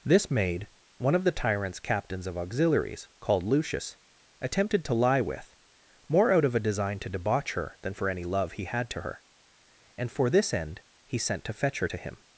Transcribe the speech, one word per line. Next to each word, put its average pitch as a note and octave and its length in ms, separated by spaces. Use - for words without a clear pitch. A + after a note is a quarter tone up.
This E3 280
maid G2 360
one C3+ 160
of F3+ 100
the F#3 80
tyrant's G2+ 480
captains F#2 460
of F2+ 120
auxiliaries, G2 680
called F#2+ 240
Lucius, C3+ 540
attempted G3 460
to - 80
lie B2 280
with, D#2 340
more G3 240
out E3+ 140
of A#2+ 100
a A#2 40
design G#2 400
to - 100
debauch G2+ 440
her - 300
than G2 100
for G2 160
any F#2 140
love F2+ 300
he G2 120
had A#2+ 260
to D#2+ 100
her; - 200
and A#2+ 140
for B2+ 180
this F#3 240
end E2 280
he - 140
sent - 260
to - 80
fetch - 260
her - 80
to - 120
him. - 220